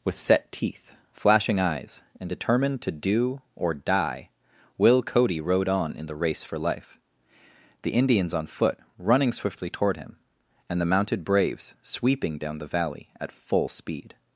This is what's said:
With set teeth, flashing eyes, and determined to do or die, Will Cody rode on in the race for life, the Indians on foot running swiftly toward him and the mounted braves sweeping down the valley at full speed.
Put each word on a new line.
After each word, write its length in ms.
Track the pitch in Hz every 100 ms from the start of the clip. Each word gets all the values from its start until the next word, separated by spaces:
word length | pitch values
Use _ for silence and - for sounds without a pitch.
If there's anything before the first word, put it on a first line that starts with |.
With 140 | 98 -
set 340 | - 110 _
teeth, 400 | - 107 - _ - _
flashing 480 | - 104 107 - 98
eyes, 440 | 92 76 - - _ -
and 100 | 90
determined 520 | 90 - 123 139 135
to 100 | -
do 500 | 78 - 110 123 135 _
or 180 | - 85
die, 560 | 73 - 95 78 64 - _ _ _ _ -
Will 260 | 107 127
Cody 360 | 120 123 120 82
rode 300 | 78 92 92
on 260 | 95 78
in 120 | - 78
the 80 |
race 280 | 76 82 76
for 140 | - 80
life, 420 | 82 - - - _ _ _ _ _ _ _ _
the 80 | -
Indians 420 | 117 131 107 87
on 140 | 82 78
foot 300 | - 113 - _ -
running 340 | 92 131 135
swiftly 380 | - 101 - 87
toward 280 | - 101 -
him 200 | - - _ _ _ _ _
and 80 | 90
the 60 |
mounted 400 | 85 95 104 107
braves 500 | 82 98 87 58 - -
sweeping 560 | - - 123 135 85 76
down 200 | 76 76
the 80 |
valley 440 | 78 87 82 73 - -
at 120 | 76
full 360 | - - 95 71
speed. 480 | - - 76 - - _